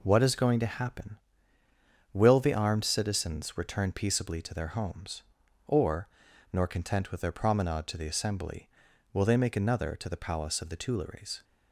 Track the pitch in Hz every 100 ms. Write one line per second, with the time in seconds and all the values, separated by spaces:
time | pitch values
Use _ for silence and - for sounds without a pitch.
0 | 95 107 131 - 123 117 113 - 123 -
1 | 101 101 _ _ _ _ _ _ _ _
2 | _ 98 113 131 147 107 104 107 - -
3 | 101 104 90 78 - - - - 98 -
4 | 101 - 95 82 - - 82 113 98 78
5 | 98 - _ _ _ _ - 151 101 78
6 | 98 _ - - _ 92 90 92 87 101
7 | 92 90 87 - 110 104 87 80 80 82
8 | 78 - 107 98 82 - - _ _ _
9 | _ 98 98 120 123 104 101 120 80 -
10 | 90 - - 80 78 - 80 85 - 113
11 | 82 - - - _ _ _